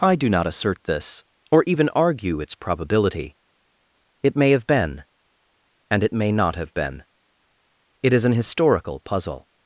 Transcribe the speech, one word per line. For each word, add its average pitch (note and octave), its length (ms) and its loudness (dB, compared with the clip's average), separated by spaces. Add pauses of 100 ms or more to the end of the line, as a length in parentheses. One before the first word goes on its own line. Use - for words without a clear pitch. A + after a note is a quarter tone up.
I F#3 120 4
do C3+ 160 0
not F2 160 2
assert F#2 380 -4
this, - 380 -4 (280)
or D#3+ 160 6
even D#3 220 0
argue A2+ 500 -2
its D2+ 160 -6
probability. E2+ 800 -2 (880)
It C#3 120 0
may C#3+ 140 4
have C#3 160 2
been, E2 380 -2 (880)
and G#2 120 2
it G#2+ 80 -2
may G#2+ 200 -2
not G2 240 0
have E2 180 -10
been. C2+ 300 -6 (960)
It C3 100 2
is B2 140 2
an B2 60 4
historical A#2 680 0
puzzle. E2+ 480 -6 (180)